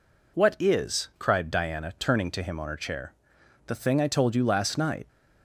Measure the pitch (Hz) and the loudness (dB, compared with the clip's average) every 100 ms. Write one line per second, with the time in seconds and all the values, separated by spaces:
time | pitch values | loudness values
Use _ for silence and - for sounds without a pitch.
0 | _ _ _ - 202 - 190 131 62 - | _ _ _ 2 2 4 2 2 0 -6
1 | - _ - 98 80 90 85 78 78 - | -6 _ 0 2 2 -2 -2 -4 -8 -6
2 | - 120 87 95 90 80 76 76 - 76 | 0 2 0 -4 -6 -6 -8 -8 -6 -8
3 | 64 _ _ _ _ _ - 113 127 139 | -8 _ _ _ _ _ -10 -4 0 2
4 | 147 147 123 120 120 98 101 - 156 - | 2 2 2 2 2 2 0 -2 -2 -4
5 | - _ _ _ | -10 _ _ _